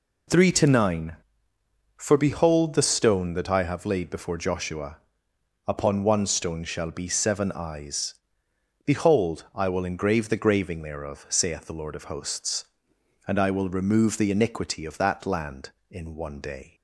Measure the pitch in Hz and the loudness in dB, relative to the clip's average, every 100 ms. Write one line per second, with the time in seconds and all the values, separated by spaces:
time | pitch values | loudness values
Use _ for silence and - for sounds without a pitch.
0 | _ _ _ 165 185 - 151 127 101 82 | _ _ _ 6 6 6 6 6 4 -2
1 | 80 85 _ _ _ _ _ _ _ _ | -6 -12 _ _ _ _ _ _ _ _
2 | - 143 147 - 170 165 160 147 - - | 2 4 4 4 4 4 2 0 0 4
3 | 113 95 87 85 90 95 87 87 104 95 | 4 4 0 -4 0 0 0 -4 -2 -4
4 | 87 92 - 85 90 87 - 78 73 80 | -4 -8 -6 -4 -4 -4 -6 -8 -10 -12
5 | _ _ _ _ _ _ - - 107 101 | _ _ _ _ _ _ -6 0 2 2
6 | 101 104 101 - 90 82 85 - 82 80 | 2 2 0 -2 -2 -6 -8 -6 -6 -6
7 | 90 - 110 98 101 80 82 76 73 - | -6 -2 -2 0 -2 -4 -8 -10 -10 -8
8 | - - _ _ _ _ _ _ - 143 | -8 -10 _ _ _ _ _ _ -2 4
9 | 170 143 87 80 - - 95 92 90 90 | 6 4 2 -4 -12 -4 -2 0 -4 -2
10 | 101 113 110 104 107 101 90 82 78 73 | 2 2 0 2 4 2 0 -6 -8 -8
11 | 71 71 - - 90 76 - 82 76 73 | -10 -12 -4 -2 -2 -4 -8 -10 -8 -10
12 | - 71 - - - - - _ _ _ | -10 -8 -8 -8 -6 -8 -10 _ _ _
13 | _ _ - 98 95 98 95 92 98 110 | _ _ -4 0 0 0 -2 -2 2 4
14 | 110 - 104 98 113 - - - 78 - | 4 2 0 2 0 -2 -8 -8 -10 -2
15 | 98 - 98 90 73 67 - _ _ 95 | 0 0 -4 -4 -4 -12 -18 _ _ -14
16 | 80 78 78 71 73 67 80 _ | -12 -10 -10 -8 -10 -12 -14 _